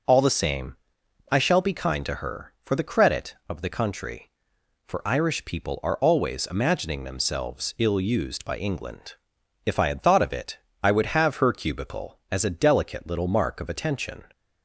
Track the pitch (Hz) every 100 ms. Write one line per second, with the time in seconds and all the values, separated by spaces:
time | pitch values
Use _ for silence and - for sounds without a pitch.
0 | - 131 135 - 80 69 65 - _ _
1 | _ _ _ 139 - 180 190 - 170 147
2 | - - 62 - - _ - 135 - -
3 | - 151 - - - 80 87 - 110 -
4 | 60 60 - _ _ _ _ _ _ -
5 | 101 131 165 - - 85 69 69 82 -
6 | 147 165 76 64 - 95 135 180 80 69
7 | 65 65 - 71 62 65 - - 113 101
8 | 95 117 67 - - 64 101 87 60 50
9 | - - _ _ _ _ - - 80 69
10 | 170 190 - 64 - - _ _ 101 104
11 | 107 160 160 - 127 - 80 69 92 -
12 | 98 _ _ 98 104 87 147 123 - -
13 | - 85 90 107 69 - - 80 160 139
14 | - - - _ _ _